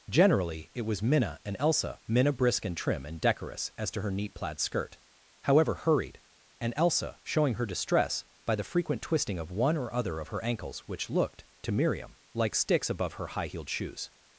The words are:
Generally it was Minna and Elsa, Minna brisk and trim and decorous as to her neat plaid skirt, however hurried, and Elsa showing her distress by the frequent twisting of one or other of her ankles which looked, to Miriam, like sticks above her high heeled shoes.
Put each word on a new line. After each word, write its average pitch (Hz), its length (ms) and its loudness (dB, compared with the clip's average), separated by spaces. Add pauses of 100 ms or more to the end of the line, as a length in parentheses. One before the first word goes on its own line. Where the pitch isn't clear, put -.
Generally 95 640 4
it 123 80 -4
was 107 220 0
Minna 113 400 2
and 101 160 -4
Elsa, 147 480 0
Minna 127 240 4
brisk 127 320 2
and 90 100 -2
trim 80 300 -2
and 80 160 -8
decorous - 560 0
as 107 140 -4
to 98 120 -4
her 98 120 0
neat 101 240 -4
plaid 78 240 -6
skirt, - 380 -4 (460)
however 139 300 4
hurried, 104 460 0 (400)
and 120 160 -2
Elsa 160 480 0
showing 143 320 2
her 117 100 0
distress - 580 0 (220)
by 113 80 2
the 104 100 -2
frequent 160 380 -2
twisting 101 380 -2
of 80 100 -6
one 123 260 2
or 127 160 -4
other 101 280 -2
of 78 80 -8
her 104 160 -4
ankles 95 360 -4
which - 300 -8
looked, - 360 -2 (180)
to 113 80 -2
Miriam, 113 440 0 (160)
like 113 220 -2
sticks - 360 0
above 90 240 -2
her 87 140 -6
high 87 200 -4
heeled 80 240 -8
shoes. - 420 -6 (280)